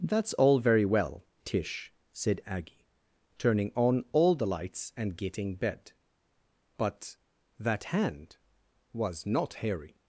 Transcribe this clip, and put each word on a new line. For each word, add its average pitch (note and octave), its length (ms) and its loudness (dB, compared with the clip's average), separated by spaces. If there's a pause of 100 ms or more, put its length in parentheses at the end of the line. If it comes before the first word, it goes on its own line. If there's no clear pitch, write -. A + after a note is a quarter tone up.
"That's G#3+ 300 -2
all C#3 240 6
very A2+ 260 6
well, G2 400 0 (220)
Tish," - 480 -4 (180)
said - 340 -2
Aggie, F#2 420 -10 (500)
turning G#2 380 2
on B2 360 2
all E3+ 220 4
the B2 140 0
lights F2+ 500 -6
and G#2 180 -4
getting G2 400 -6
bed, - 360 -6 (880)
"but - 400 -4 (420)
that A2 260 -2
hand A2 520 -4 (560)
was G2+ 320 -4
not C3+ 300 -2
hairy." F2+ 420 -6 (100)